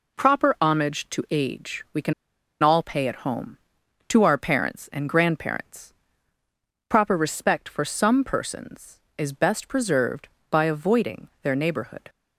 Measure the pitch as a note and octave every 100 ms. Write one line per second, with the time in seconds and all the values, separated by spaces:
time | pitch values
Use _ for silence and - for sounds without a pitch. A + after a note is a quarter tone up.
0 | _ - C4+ C#4 C#4+ - D#3 D#3 D3 D3
1 | - - - D3+ C3+ - - - - D#3
2 | D3+ D#3 _ _ _ _ D3+ E3 - D3
3 | C3 A2 C#3+ A#2+ B2 A2 _ _ _ _
4 | _ A#3 F#3+ C#3+ - C3+ D#2+ - - C#3
5 | C#3+ E3 E3+ D#3+ - A1+ - - - _
6 | _ _ _ _ _ _ _ _ _ A3
7 | G#3 F3+ D#3 - - D#3+ - - D3 -
8 | G#3+ C4 C4 - - - - - - -
9 | _ - D3 C#3 E3 G#3+ - C4+ A3 C3+
10 | A#2+ - - _ _ D#3+ D#3+ D3+ E3+ A#3+
11 | F3 - - _ C#3+ C3+ D#3+ C#3 G#2+ -
12 | - _ _